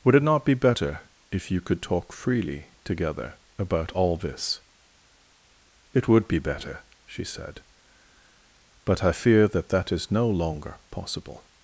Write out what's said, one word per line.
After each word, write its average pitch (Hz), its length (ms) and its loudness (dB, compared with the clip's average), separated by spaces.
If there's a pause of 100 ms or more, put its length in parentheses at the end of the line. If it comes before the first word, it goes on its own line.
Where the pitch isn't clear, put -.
Would 127 120 6
it 139 80 6
not 151 220 2
be 139 100 4
better 113 460 0 (300)
if - 200 -4
you 90 100 0
could - 200 -2
talk - 300 -4
freely 85 560 -4 (160)
together 78 520 -4 (240)
about 87 320 -2
all 90 260 2
this?" - 460 -6 (1300)
"It 127 140 2
would 113 200 6
be 82 120 0
better," 73 440 -8 (220)
she - 180 -10
said; - 380 -12 (1200)
"but 95 180 0
I 90 80 4
fear 107 360 4
that 92 220 -2
that - 220 0
is - 200 -4
no 113 180 2
longer 80 480 -4 (140)
possible. - 520 -12 (200)